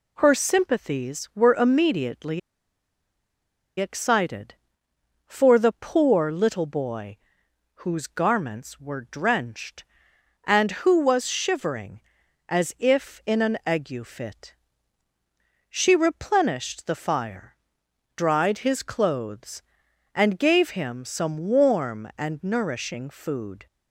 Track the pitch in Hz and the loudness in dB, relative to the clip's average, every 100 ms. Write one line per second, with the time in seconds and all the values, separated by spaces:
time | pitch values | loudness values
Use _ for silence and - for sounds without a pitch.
0 | _ - 294 269 - 381 370 247 - 139 | _ 4 4 4 2 0 0 -2 -2 -6
1 | 127 147 - 202 240 240 247 269 330 190 | -6 -10 -12 2 4 4 4 4 2 0
2 | 123 - 151 165 _ _ _ _ _ _ | -4 -6 -8 -8 _ _ _ _ _ _
3 | _ _ _ _ _ _ _ - 190 - | _ _ _ _ _ _ _ -6 -6 -4
4 | - 220 180 104 104 _ _ _ _ _ | 0 0 0 -8 -14 _ _ _ _ _
5 | _ _ _ - 262 233 226 - - 330 | _ _ _ 4 6 8 6 0 0 4
6 | 294 190 156 160 220 185 156 147 127 113 | 6 4 2 0 0 0 -4 -4 -4 -8
7 | 104 104 _ _ _ _ _ _ 185 165 | -10 -18 _ _ _ _ _ _ -6 -6
8 | - - 175 233 135 110 - - 143 139 | -8 -2 0 0 -4 -10 -16 -18 -12 -12
9 | 120 143 196 226 120 113 - - _ _ | -12 -4 -2 -2 -4 -14 -18 -18 _ _
10 | _ _ _ _ - 208 214 - 370 349 | _ _ _ _ 0 2 2 0 2 4
11 | 269 254 - - - - 170 123 95 98 | 4 0 -2 -6 -4 -2 -4 -6 -10 -16
12 | _ _ _ _ - 175 175 - 247 269 | _ _ _ _ -4 -2 -2 -2 2 2
13 | - - - 220 220 220 - 165 135 123 | -2 -12 -4 0 0 -2 -2 -4 -4 -12
14 | 117 - 113 - - _ _ _ _ _ | -12 -12 -12 -12 -20 _ _ _ _ _
15 | _ _ _ _ _ _ _ - - 359 | _ _ _ _ _ _ _ -2 2 4
16 | 330 - - 403 277 131 - - - 165 | 4 -2 0 2 2 -2 -8 -10 -6 -6
17 | - 147 113 95 - _ _ _ _ _ | -2 -2 -4 -12 -20 _ _ _ _ _
18 | _ - 170 151 180 208 262 262 - - | _ -2 0 2 2 0 -2 -2 -6 0
19 | 196 135 110 107 - - _ _ _ _ | 0 0 -6 -10 -16 -18 _ _ _ _
20 | _ 175 214 190 294 349 349 190 135 123 | _ 0 2 4 4 4 2 -2 -6 -8
21 | 127 - 165 156 175 254 285 202 127 110 | -12 -4 -4 -4 0 4 4 2 -2 -6
22 | 107 - 151 151 185 233 196 120 - 120 | -12 -8 -6 -6 -4 -2 -2 -6 -8 -10
23 | 131 - - 135 104 95 - _ _ | -12 -10 -6 -6 -6 -12 -20 _ _